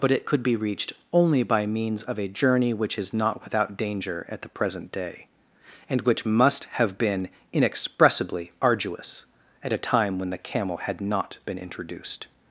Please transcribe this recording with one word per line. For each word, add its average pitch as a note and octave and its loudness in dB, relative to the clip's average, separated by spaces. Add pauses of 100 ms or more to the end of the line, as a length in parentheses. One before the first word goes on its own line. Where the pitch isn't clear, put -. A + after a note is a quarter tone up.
But C3 2
it C3+ 0
could C3+ 0
be A#2+ 2
reached G#2 -4 (220)
only E3 6
by G#2+ 2
means A2 -2
of A2 -4
a G2+ -2
journey B2 2
which G#2+ -2
is F#2+ -4
not A2 0
without G#2 -2
danger G2 -4
at G#2+ -10
the - -14
present F#2 -4
day, - -8 (600)
and B2+ 0
which A2+ 2
must A#2 4
have G2+ 0
been G2 0 (240)
inexpressibly G2+ 2 (100)
arduous G#2 0 (380)
at - -4
a - 0
time G2+ 2
when F#2 -2
the F#2 -4
camel F#2+ -4
had F2+ -6
not G2+ -2
been F#2 -4
introduced. F2 -10 (240)